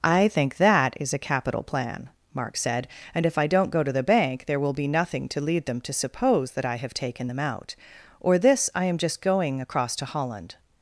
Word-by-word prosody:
"I 185 +5 +6
think 150 -10 0
that 185 - +6
is 145 -3 -3
a 140 - -1
capital 135 -3 -2
plan," - - -5 0.2
Mark - - -6
said, 120 +2 -1 0.3
"and 170 0 +1
if 165 -2 -1
I 150 -1 +3
don't 185 +2 +3
go 160 -2 +1
to 140 - -2
the 135 0 0
bank 130 - +2
there 145 -2 -1
will 140 0 0
be 140 +1 -3
nothing 165 +4 -1
to 145 - -4
lead 160 +1 -1
them 125 -2 -4
to 140 - -8
suppose 135 - +1
that 135 - -5
I 120 -1 -2
have 130 0 -8
taken 125 -1 -5
them 125 +3 -5
out, 150 -2 -5 0.5
or 180 0 +4
this 265 +4 +5
I 180 - +1
am 175 -2 0
just 165 -1 -2
going 180 -9 0
across 125 -2 -2
to - - -4
Holland." 125 - -7
145 Hz, 225 wpm, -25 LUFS, 130-175 Hz, 0.5 s, I